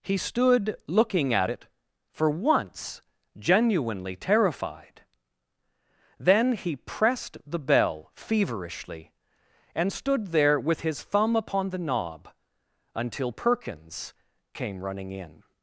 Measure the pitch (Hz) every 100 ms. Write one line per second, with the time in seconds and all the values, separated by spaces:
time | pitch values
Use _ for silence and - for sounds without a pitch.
0 | - 196 - 233 254 247 202 - - 190
1 | 240 180 139 107 92 120 - _ _ _
2 | _ - 156 156 240 262 95 - - -
3 | _ _ _ 107 107 196 240 190 117 101
4 | 92 92 - 214 196 - 82 78 - -
5 | _ _ _ _ _ _ _ _ _ _
6 | _ _ 135 202 247 226 175 143 - -
7 | 220 254 - - - 160 135 135 98 78
8 | - - - 220 170 110 85 - - 82
9 | 82 _ _ _ _ _ _ - 190 -
10 | 269 277 202 160 147 147 139 160 160 147
11 | - 202 220 226 214 196 190 180 165 123
12 | 85 82 - _ _ _ _ _ _ -
13 | 120 - 127 - 240 240 - 78 80 -
14 | - _ _ _ _ - 120 95 95 98
15 | 95 95 82 82 _ _